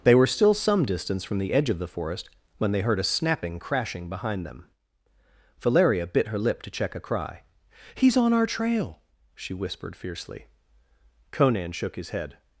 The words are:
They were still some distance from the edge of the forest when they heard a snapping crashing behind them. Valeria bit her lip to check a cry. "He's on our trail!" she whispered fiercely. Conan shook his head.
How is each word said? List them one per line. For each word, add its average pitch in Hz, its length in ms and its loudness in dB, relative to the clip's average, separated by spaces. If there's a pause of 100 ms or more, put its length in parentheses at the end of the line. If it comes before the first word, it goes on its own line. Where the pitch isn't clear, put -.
They 123 120 10
were 127 120 8
still 208 260 4
some 202 320 2
distance 95 380 -4
from 104 140 -4
the 98 160 -2
edge 139 160 2
of 90 100 -2
the 82 80 -4
forest 82 420 -8 (280)
when 104 140 0
they 101 100 0
heard 104 180 0
a 95 40 -2
snapping 98 560 -2
crashing 104 500 -6
behind 92 360 -4
them. 62 220 -14 (920)
Valeria 120 480 2
bit - 220 0
her 107 100 -2
lip 110 240 0
to - 80 -12
check - 240 -4
a 98 40 -8
cry. - 440 -6 (520)
"He's 262 220 4
on 233 160 4
our 226 140 2
trail!" 226 540 -4 (340)
she - 180 -10
whispered 92 420 -6
fiercely. - 520 -10 (840)
Conan 107 400 2
shook - 240 -6
his 90 140 -10
head. 78 280 -8 (240)